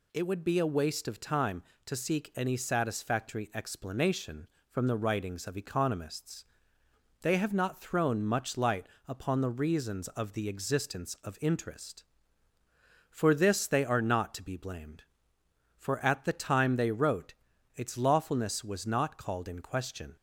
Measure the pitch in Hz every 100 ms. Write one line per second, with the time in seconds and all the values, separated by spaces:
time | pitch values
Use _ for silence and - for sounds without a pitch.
0 | _ - 175 185 165 175 165 143 147 147
1 | - 107 - 151 120 87 - _ - 131
2 | - 156 - - 127 127 - 120 113 -
3 | - 113 - 113 104 110 - - 98 101
4 | 175 180 - 78 80 _ _ - 123 113
5 | 110 104 92 87 - 95 - 131 135 95
6 | 82 - - - - _ _ _ _ _
7 | _ _ - 185 208 202 185 - - 180
8 | 160 110 104 123 135 - 120 98 - -
9 | - 131 - 135 131 120 151 165 117 95
10 | 90 - 107 113 104 98 98 139 - 90
11 | 87 - - 98 156 160 - - - -
12 | _ _ _ _ _ _ _ _ _ -
13 | _ - 156 147 190 202 - 139 127 120
14 | 113 117 98 - 90 90 92 87 76 78
15 | _ _ _ _ _ _ _ _ - 135
16 | 135 139 - - - 135 131 123 117 110
17 | 151 98 - - _ _ _ - 120 120
18 | 131 156 - 135 107 - 107 98 101 113
19 | 151 - - 90 90 87 - 131 123 -
20 | 73 -